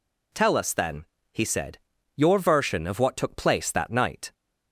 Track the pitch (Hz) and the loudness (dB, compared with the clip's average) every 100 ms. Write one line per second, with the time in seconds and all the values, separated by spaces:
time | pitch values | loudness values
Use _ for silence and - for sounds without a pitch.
0 | _ _ _ - 220 135 92 - 85 73 | _ _ _ 0 2 2 0 -4 -4 -6
1 | - _ _ - 110 - 71 - _ _ | -14 _ _ -4 -2 -2 -6 -14 _ _
2 | _ - 151 196 180 151 - 92 82 101 | _ 2 4 4 4 2 2 -2 -4 0
3 | 127 - - - 170 101 - - 78 117 | -2 0 -6 -2 0 0 0 -4 -2 -2
4 | 107 65 - _ _ _ _ | -2 -6 -16 _ _ _ _